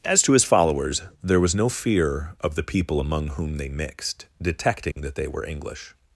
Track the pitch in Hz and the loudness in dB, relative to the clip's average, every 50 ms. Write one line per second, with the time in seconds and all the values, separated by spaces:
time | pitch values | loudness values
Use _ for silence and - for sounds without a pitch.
0 | - 87 95 101 - - 135 127 - - 117 95 82 80 73 69 69 71 - - | 2 4 4 4 6 6 6 6 6 6 6 6 6 4 2 0 -2 -2 -4 -6
1 | - - _ _ - 92 92 90 90 87 101 101 110 123 - - - 123 107 92 | -6 -10 _ _ 0 2 4 4 4 4 2 2 0 0 -2 -2 -2 0 2 2
2 | 80 71 69 73 73 82 - _ - 78 73 76 76 - - 95 87 - 80 73 | 2 0 0 -4 -6 -10 -10 _ -6 -4 -4 -4 -6 -2 -2 -2 0 0 -2 -2
3 | 67 73 78 76 76 73 69 - 82 76 76 73 69 69 71 73 78 - - - | 0 -2 -2 -2 -4 -4 -6 -6 -6 -6 -6 -6 -8 -8 -8 -8 -8 -8 -10 -10
4 | - - - - - _ _ _ - - - - - 127 110 - - 82 - 73 | -8 -8 -8 -10 -16 _ _ _ -4 -4 -4 0 0 0 0 0 -6 -8 -6 -6
5 | 71 67 67 - - 67 - - - - 78 71 - - - - - - _ _ | -8 -8 -6 -6 -6 -6 -6 -8 -8 -8 -8 -10 -10 -10 -12 -12 -16 -20 _ _
6 | _ _ _ | _ _ _